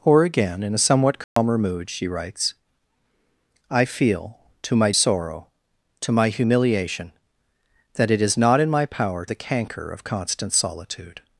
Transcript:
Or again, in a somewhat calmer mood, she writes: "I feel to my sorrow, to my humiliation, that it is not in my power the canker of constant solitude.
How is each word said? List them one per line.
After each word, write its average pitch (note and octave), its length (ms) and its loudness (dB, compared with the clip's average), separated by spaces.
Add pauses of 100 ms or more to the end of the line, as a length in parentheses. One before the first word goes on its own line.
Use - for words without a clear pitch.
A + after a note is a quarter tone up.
Or D#3 200 6
again, G2+ 400 0
in G#2 100 -4
a G#2+ 60 -2
somewhat C3+ 400 2
calmer A#2 380 0
mood, F2+ 320 -2
she - 180 -6
writes: F2 480 -6 (1120)
"I B2+ 160 2
feel G#2 540 -2 (240)
to - 120 -2
my G#2+ 180 4
sorrow, E2+ 540 -2 (520)
to - 120 -4
my A2+ 180 4
humiliation, A2+ 800 0 (840)
that A2+ 160 0
it G#2+ 120 4
is G#2 160 0
not A#2+ 220 6
in D#3 100 0
my D3 160 0
power F#2 400 -6
the G#2+ 100 -8
canker G#2 540 -6
of - 140 -12
constant F#2+ 480 -6
solitude. E2+ 680 -6 (180)